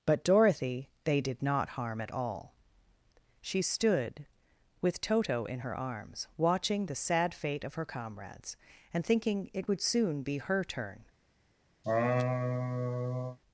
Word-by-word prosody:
But 155 -1 +4
Dorothy 175 - +5
they 145 -3 +3
did 130 -2 -4
not 140 0 +1
harm 115 -3 -5
at 110 - -6
all. 120 -3 -5 0.9
She 190 - -1
stood, 180 -8 +1 0.6
with 180 -1 +1
Toto 205 - +1
in 125 +3 -6
her 125 -2 -6
arms, 125 -5 -6
watching 185 +5 +2
the 140 - -6
sad 170 +4 +2
fate 145 -2 -4
of 135 - -8
her 160 - -3
comrades 110 - -10 0.4
and 170 0 -1
thinking 220 -3 +1
it 190 +2 -3
would 200 -2 0
soon 180 - +2
be 140 +1 -2
her 190 +6 0
turn. 110 - -8
150 Hz, 135 wpm, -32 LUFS, 125-190 Hz, 0.9 s, Dorothy